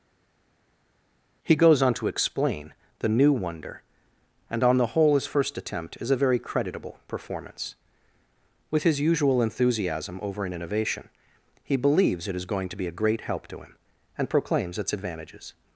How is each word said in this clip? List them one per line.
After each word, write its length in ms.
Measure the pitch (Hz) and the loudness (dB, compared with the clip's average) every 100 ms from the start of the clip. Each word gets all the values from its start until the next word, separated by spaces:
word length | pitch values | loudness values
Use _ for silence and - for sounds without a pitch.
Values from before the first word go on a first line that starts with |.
| _ _ _ _ _ _ _ _ _ _ _ _ _ _ | _ _ _ _ _ _ _ _ _ _ _ _ _ _
He 120 | - 151 | 0 4
goes 260 | 165 139 | 6 6
on 120 | 131 | 4
to 140 | 117 107 | 2 -2
explain 680 | - - - 143 80 76 - _ _ | -2 -4 -2 -2 -2 -10 -20 _ _
the 80 | 110 | 0
new 240 | 113 147 | 4 4
wonder, 500 | 131 90 82 - - _ _ _ _ _ _ _ | 4 -2 -6 -12 -14 _ _ _ _ _ _ _
and 140 | 117 | 2
on 160 | 123 127 | 4 4
the 100 | 117 | 2
whole 280 | 160 156 143 | 4 4 4
his 100 | - | 2
first 320 | 147 - - | -2 -2 -6
attempt 400 | - 95 82 - | -6 -6 -8 -8
is 120 | 120 | -2
a 40 | 127 | 2
very 220 | 131 123 | 2 0
creditable 640 | - - 104 85 92 - - | 0 -4 -2 -6 -12 -14 -10
performance. 680 | 104 - 87 80 - - - _ _ _ _ _ _ _ _ _ | -10 -6 -8 -8 -12 -14 -14 _ _ _ _ _ _ _ _ _
With 140 | 156 | 2
his 160 | 170 143 | 2 2
usual 420 | 151 160 143 127 | 2 4 4 4
enthusiasm 800 | 113 - 127 110 90 78 95 101 | 2 2 2 2 -2 -4 -6 -6
over 240 | 101 98 95 | -6 -4 -4
an 80 | |
innovation, 560 | 87 85 107 110 - - _ _ _ _ _ | -4 -4 -2 -2 -6 -12 _ _ _ _ _
he 120 | _ 131 | _ 0
believes 520 | 139 156 170 87 92 | 2 4 2 0 -4
it 80 | 90 | -6
is 100 | 90 | -2
going 220 | 101 92 | -2 -2
to 60 | 95 | -4
be 100 | 90 | -6
a 140 | 87 | 0
great 220 | 107 113 | 0 0
help 260 | - 90 - | -4 -6 -6
to 140 | 80 | -14
him, 140 | 80 - _ _ _ - | -14 -20 _ _ _ -6
and 140 | 135 | 0
proclaims 480 | 147 - 156 90 87 | 0 2 -2 -2 -4
its 160 | 98 | -4
advantages. 600 | 98 92 80 82 - - _ _ | -4 -6 -8 -12 -14 -18 _ _